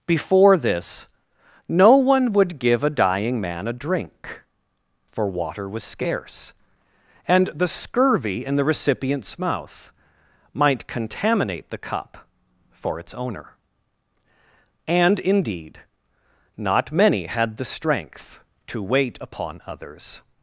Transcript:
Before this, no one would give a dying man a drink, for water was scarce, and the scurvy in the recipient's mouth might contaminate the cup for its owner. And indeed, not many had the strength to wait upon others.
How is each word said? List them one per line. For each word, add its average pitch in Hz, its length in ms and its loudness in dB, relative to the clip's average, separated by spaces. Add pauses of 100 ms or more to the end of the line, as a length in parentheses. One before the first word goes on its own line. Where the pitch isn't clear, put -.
Before 190 500 6
this, 104 500 -2 (600)
no 190 280 8
one 262 380 2
would 180 260 2
give 120 240 2
a 147 60 2
dying 110 500 2
man 90 280 -4
a 120 60 -4
drink, 143 680 -8 (680)
for 107 160 -2
water 90 420 -6
was 107 140 -8
scarce, - 720 -8 (720)
and 180 260 4
the 165 140 0
scurvy 147 760 0
in 139 100 -2
the 143 100 2
recipient's 139 720 -2
mouth 120 540 -6 (600)
might 139 340 2
contaminate 117 840 -2
the 113 80 -8
cup - 480 -10 (460)
for - 280 -6
its - 140 -14
owner. 117 420 -10 (1300)
And 175 320 2
indeed, 120 600 -2 (800)
not 104 340 0
many 151 360 2
had 113 300 -2
the 127 80 -4
strength - 760 -6 (260)
to 110 160 -6
wait 127 380 0
upon 80 460 -8
others. 76 560 -12 (200)